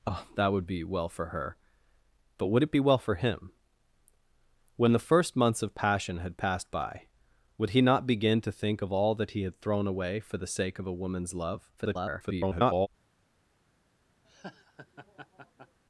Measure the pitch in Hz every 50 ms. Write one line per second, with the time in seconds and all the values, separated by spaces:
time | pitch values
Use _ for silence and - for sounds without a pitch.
0 | _ 113 98 - - - - - 101 98 101 98 90 87 95 85 80 87 92 87
1 | 82 85 - - 82 85 - 80 67 - - _ _ _ _ _ _ _ _ _
2 | _ _ _ _ _ _ _ - 104 95 107 123 151 151 - 143 135 139 135 120
3 | - - 101 87 131 120 92 - - - _ _ _ _ _ _ _ _ _ _
4 | _ _ _ _ _ _ _ _ _ _ _ _ _ _ _ - 117 117 117 113
5 | - - 160 175 175 - _ 131 120 117 113 - 113 101 _ - - 104 101 98
6 | - - 92 85 87 92 85 - - 98 92 92 - _ - 82 67 - - -
7 | - _ _ _ _ _ _ _ _ _ _ - 110 98 95 127 127 127 131 -
8 | 127 127 120 104 107 107 110 113 - 107 95 - - 104 107 101 101 90 98 95
9 | 101 110 110 107 107 - - 107 95 92 - _ - 104 104 101 101 101 92 95
10 | 92 87 98 110 - - - 92 92 - - - 95 92 92 - 92 92 90 87
11 | 95 92 92 90 87 87 95 87 82 85 98 - _ _ _ _ - 107 98 90
12 | 90 92 76 - - - 95 90 95 95 90 85 120 127 90 90 98 - _ _
13 | _ _ _ _ _ _ _ _ _ _ _ _ _ _ _ _ _ _ _ _
14 | _ _ _ _ _ _ _ - - 175 - _ _ _ _ - 131 _ _ -
15 | - _ _ - 143 _ _ - 135 _ _ _ 131 _ _ _ _